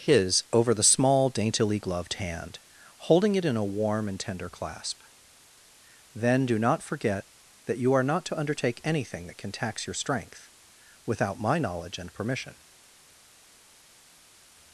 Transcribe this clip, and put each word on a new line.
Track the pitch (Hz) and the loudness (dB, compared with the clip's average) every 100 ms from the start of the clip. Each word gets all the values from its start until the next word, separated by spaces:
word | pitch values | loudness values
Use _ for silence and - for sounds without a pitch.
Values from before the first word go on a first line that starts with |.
His | - 127 92 - - | 6 6 6 0 4
over | 117 117 | 2 4
the | 104 - - | 4 4 6
small, | 135 139 135 | 6 4 2
daintily | 117 107 - 107 104 | 2 0 2 0 0
gloved | 95 87 87 | -2 -4 -4
hand, | - 92 85 82 - - - - - | -6 -6 -6 -10 -14 -20 -20 -20 -20
holding | - 165 208 | 4 4 6
it | 196 | 0
in | 170 | 0
a | 113 101 | 0 -2
warm | 101 107 107 107 | 0 0 0 -2
and | 95 | -6
tender | - 92 87 | -8 -8 -10
clasp. | - 82 80 - - - - - - - - - - - - - | -10 -10 -8 -10 -12 -16 -20 -20 -20 -20 -20 -20 -20 -20 -20 -20
"Then | - 120 127 131 | -2 2 2 2
do | 110 | 2
not | 117 156 | 2 0
forget | - 151 113 98 - - - - | -4 -4 -2 -2 -8 -20 -20 -14
that | - 110 | -6 0
you | 123 | 2
are | 131 | 2
not | 131 170 | 2 -2
to | - 165 | -2 -4
undertake | 147 147 123 - | -4 -2 -2 -2
anything | 156 160 113 85 87 | -4 -2 -4 -10 -12
that | - | -12
can | 101 | -12
tax | - 110 - | -6 -6 -6
your | - | -8
strength, | 92 - - - - - - - - - - | -6 -4 -4 -6 -20 -20 -20 -20 -20 -20 -12
without | - 110 101 92 | -6 -2 -2 0
my | 107 165 | -2 0
knowledge | 117 87 85 - | -2 -4 -8 -12
and | 87 | -12
permission. | - 107 131 - - - - - - - - - - - - - - - - - - - - - - - | -8 -6 -6 -8 -18 -20 -20 -20 -20 -20 -20 -20 -20 -20 -20 -20 -20 -20 -20 -20 -20 -20 -20 -20 -20 -20